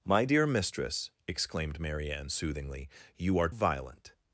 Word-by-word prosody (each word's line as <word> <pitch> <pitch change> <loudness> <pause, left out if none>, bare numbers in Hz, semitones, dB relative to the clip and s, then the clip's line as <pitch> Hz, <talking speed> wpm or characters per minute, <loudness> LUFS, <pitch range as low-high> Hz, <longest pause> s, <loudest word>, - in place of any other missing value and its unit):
My 100 +5 +5
dear 150 +3 +6
mistress,' 110 -11 0 0.2
exclaimed 80 -2 -2
Marianne, 75 -2 -5
soothingly, 70 -3 -4 0.3
you 90 +1 +2
are 85 0 +3
violent.'' 75 - -2
80 Hz, 125 wpm, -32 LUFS, 75-100 Hz, 0.3 s, dear